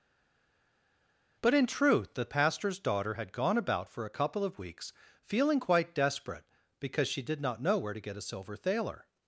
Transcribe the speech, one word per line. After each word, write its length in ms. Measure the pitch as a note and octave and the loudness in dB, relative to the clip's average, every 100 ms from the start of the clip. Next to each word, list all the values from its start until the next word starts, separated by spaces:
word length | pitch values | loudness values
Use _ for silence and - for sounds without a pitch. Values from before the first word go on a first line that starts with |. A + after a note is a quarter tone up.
| _ _ _ _ _ _ _ _ _ _ _ _ _ _ | _ _ _ _ _ _ _ _ _ _ _ _ _ _
But 140 | C4+ | 4
in 120 | C#4+ B3 | 4 2
truth 480 | - C#4+ E3 G2 | 4 4 4 2
the 100 | - | -6
Pastor's 540 | A#2+ C#3+ D3+ - G3+ F#3 | -2 2 2 2 -4 -2
daughter 360 | B2+ G2+ G2+ | 0 0 0
had 200 | A2 G2+ | -4 -6
gone 240 | - C#3 A3+ | -2 2 2
about 320 | E3+ F#2 G2 | 0 -2 -2
for 160 | - | -8
a 60 | G#2+ | -8
couple 340 | - C#3+ G#3 | -2 -2 0
of 140 | C#3 D#2+ | -4 -4
weeks 340 | F2+ - - _ - _ | -12 -10 -16 _ -20 _
feeling 380 | _ G#3 C#4+ D4 | _ 0 2 2
quite 360 | - E3+ E3 | 4 2 4
desperate 500 | - C#3 - - E2 _ _ _ _ | 2 2 0 -8 -10 _ _ _ _
because 280 | C3+ - C#3 | -4 -2 -2
she 140 | - | -2
did 200 | B2 D3+ | -6 -4
not 200 | C#3 G#2+ | -4 -2
know 160 | C#3+ G#3 | 0 0
where 160 | G#2+ | -2
to 60 | G#2 | -6
get 160 | G#2 G2+ | -8 -8
a 60 | |
silver 340 | - G#2 F#2+ G2+ | -8 -10 -8 -6
thaler. 520 | F3+ A3 E3 D2 - _ | -2 -2 -2 -6 -16 _